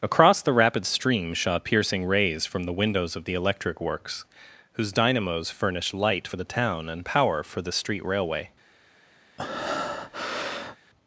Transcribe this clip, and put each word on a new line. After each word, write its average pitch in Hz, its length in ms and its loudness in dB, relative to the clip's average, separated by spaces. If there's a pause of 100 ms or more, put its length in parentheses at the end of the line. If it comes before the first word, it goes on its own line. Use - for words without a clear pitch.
Across 175 380 6
the 147 120 2
rapid 113 340 4
stream 92 480 -2
shot 87 320 0
piercing 101 400 2
rays 92 420 2
from 92 180 -4
the 87 80 -4
windows 95 440 0
of 82 80 -8
the 92 100 -4
electric 90 460 -2
works, - 440 -6 (500)
whose 107 180 -2
dynamos 104 580 2
furnished 90 420 -2
light 98 360 0
for 98 100 -6
the 90 100 -6
town 90 460 -2
and 85 160 -8
power 95 380 2
for - 180 -6
the 87 80 -6
street - 340 -4
railway. 87 460 -2 (2500)